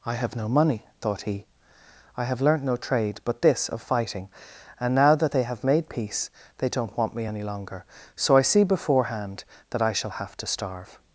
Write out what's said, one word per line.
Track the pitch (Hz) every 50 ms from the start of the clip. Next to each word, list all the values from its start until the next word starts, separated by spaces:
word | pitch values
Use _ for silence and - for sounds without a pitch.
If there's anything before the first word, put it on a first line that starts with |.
| _
"I | 120 120
have | 117 123 110 -
no | 120 110
money," | 110 123 143 160 160 120 107 - _ _ _
thought | - 110 101 - -
he, | 107 101 101 - _ _ _ _ _ _ - - - - - - - _
"I | - 123
have | 123 131 120
learnt | 135 147 156 151 135
no | 135 123
trade | 120 - - 139 117 110 104 104 - _
but | 120 120 -
this | - 160 123 - - -
of | - 113
fighting, | - - 135 120 117 - - 95 95 98 _ - - - - - - - - _
and | 123 123 127
now | 135 139 147 156
that | 147 160 147
they | - 135 120
have | 120 123 107 -
made | 131 143 165 160 -
peace | - 123 110 107 - - - - _ - - - _
they | - 131 127
don't | - 131 117 104 -
want | - 113 107 -
me | 117 113
any | 107 107 104
longer; | 104 104 104 101 98 - 98 90 - _ - - - - _
so | - - - 139
I | 135
see | 135 - - 208 208
beforehand | 180 196 - - - 139 131 120 - 120 107 104 98 98 - - _ - - _ _
that | - 113
I | 113 110
shall | 101 - - 107
have | - - 101 - - -
to | -
starve." | - - - 104 95 92 92 92 - - - _ _